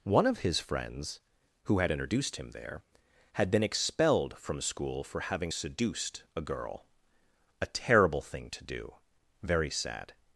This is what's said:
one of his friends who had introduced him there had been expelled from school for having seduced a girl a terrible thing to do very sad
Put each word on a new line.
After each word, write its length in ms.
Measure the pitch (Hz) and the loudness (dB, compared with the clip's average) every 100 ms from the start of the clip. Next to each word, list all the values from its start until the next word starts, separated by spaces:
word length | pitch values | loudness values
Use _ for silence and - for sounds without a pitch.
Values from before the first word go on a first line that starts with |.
one 220 | 101 110 | 4 4
of 140 | 240 240 | 4 2
his 200 | 98 78 | 0 0
friends 600 | - 69 58 64 80 - _ _ _ _ | -2 -6 -4 -8 -8 -10 _ _ _ _
who 120 | - 98 | 0 2
had 140 | 87 | 4
introduced 460 | 76 67 113 - - | 0 0 -2 -2 -6
him 140 | 60 | -12
there 320 | 58 58 - _ _ _ _ _ | -12 -12 -12 _ _ _ _ _
had 180 | - 101 | 0 4
been 100 | 110 | 4
expelled 720 | 107 - - - 160 110 69 | 2 0 -2 2 4 4 2
from 240 | - - 71 | -6 -6 -4
school 440 | - - 69 65 | -4 -4 -4 -4
for 180 | 69 - | -6 -6
having 320 | - 92 82 | -4 -4 -2
seduced 720 | - 76 69 117 78 - - - | -4 -6 -2 -2 -2 -8 -10 -10
a 80 | - | -8
girl 420 | 80 65 57 50 _ _ _ _ _ _ _ _ | -6 -6 -6 -10 _ _ _ _ _ _ _ _
a 40 | - | -6
terrible 540 | - - 113 92 73 | -4 6 8 8 4
thing 300 | - 65 62 | -4 -10 -10
to 140 | - | -12
do 320 | - 62 55 - _ _ _ _ | -8 -8 -8 -14 _ _ _ _
very 300 | - 85 76 | 0 2 2
sad 420 | - 62 57 50 - _ | -2 -6 -8 -12 -18 _